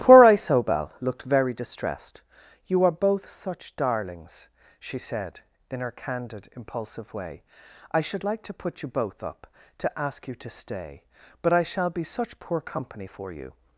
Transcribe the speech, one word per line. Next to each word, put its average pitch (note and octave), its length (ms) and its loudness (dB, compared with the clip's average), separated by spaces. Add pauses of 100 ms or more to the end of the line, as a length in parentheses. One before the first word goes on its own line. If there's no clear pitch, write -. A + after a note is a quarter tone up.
Poor B3+ 240 12
Isobel A#2+ 720 4
looked B2+ 220 -4
very C3 320 0
distressed. - 680 -8 (420)
"You F#3 180 0
are F#3 60 4
both G3 400 -2
such - 460 -8
darlings," G#2 760 -6 (300)
she - 180 -10
said, G#2 440 -6 (280)
in B2+ 100 -8
her B2 120 -8
candid, A#2+ 640 -10
impulsive A2+ 580 -10
way. F2 300 -10 (480)
"I D#3+ 100 0
should F#3 220 -6
like G#3+ 200 -6
to G3+ 100 -10
put - 280 -8
you C#3 80 -8
both A#2 320 -4
up, - 240 -12 (320)
to - 220 -4
ask C#3+ 280 -6
you C3 60 -10
to - 160 -12
stay. E2 540 -8 (400)
But E3+ 100 2
I F3 80 4
shall F3 300 -4
be E3+ 120 -6
such - 360 -6
poor E3 220 -4
company - 440 -10
for F#2+ 300 -12
you." C2 220 -12 (220)